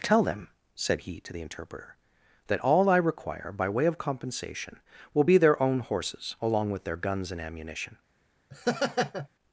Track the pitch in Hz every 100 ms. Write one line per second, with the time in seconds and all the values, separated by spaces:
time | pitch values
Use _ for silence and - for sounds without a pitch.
0 | - 220 123 - - _ _ - - 78
1 | 90 82 - 87 80 - 82 - - -
2 | _ _ _ _ - 101 127 165 196 180
3 | 165 - - 80 78 98 98 107 160 160
4 | 147 131 131 - - - - - _ -
5 | - 147 143 185 160 147 135 131 117 98
6 | - - - - 113 110 104 98 - 85
7 | 98 98 92 87 80 80 80 78 - -
8 | _ _ _ _ _ - - 240 262 -
9 | - 190 143 _ _